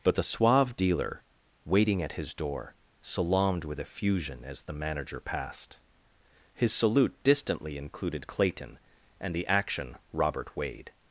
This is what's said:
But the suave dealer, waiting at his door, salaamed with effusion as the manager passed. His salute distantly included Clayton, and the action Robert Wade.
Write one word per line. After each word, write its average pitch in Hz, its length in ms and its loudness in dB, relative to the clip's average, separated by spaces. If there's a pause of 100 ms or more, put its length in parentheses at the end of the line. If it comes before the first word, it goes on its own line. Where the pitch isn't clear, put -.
But - 120 4
the 85 80 2
suave 127 520 4
dealer, 80 480 0 (400)
waiting 98 380 4
at 78 120 -4
his 76 200 -6
door, 71 400 -6 (300)
salaamed 92 640 2
with 73 140 -6
effusion 80 640 -2
as 69 200 -10
the - 100 -8
manager 73 460 -6
passed. - 600 -8 (760)
His 117 200 2
salute 113 500 4
distantly 78 540 2
included 73 500 -6
Clayton, 78 520 -2 (400)
and 87 160 -6
the 87 120 -4
action 95 500 -2 (140)
Robert 76 460 -2
Wade. 64 340 -8 (180)